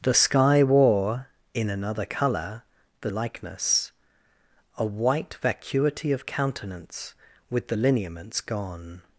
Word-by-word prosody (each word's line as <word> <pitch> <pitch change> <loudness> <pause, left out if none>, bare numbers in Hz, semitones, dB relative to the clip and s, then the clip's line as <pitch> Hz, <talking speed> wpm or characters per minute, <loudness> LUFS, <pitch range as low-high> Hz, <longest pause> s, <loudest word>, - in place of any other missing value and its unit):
The 130 -1 +2
sky 140 +1 +7
wore, 130 -3 +4 0.3
in 115 -4 -2
another 100 +1 -4
colour, 120 -5 -2 0.4
the 110 - -4
likeness; 110 +3 0 0.8
a - - -1
white 120 +8 -1
vacuity 145 +2 -1
of 135 -1 -1
countenance 100 - -6 0.3
with 120 -1 -3
the 115 - -1
lineaments 110 -5 0
gone. 90 -5 -8
115 Hz, 110 wpm, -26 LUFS, 100-135 Hz, 0.8 s, sky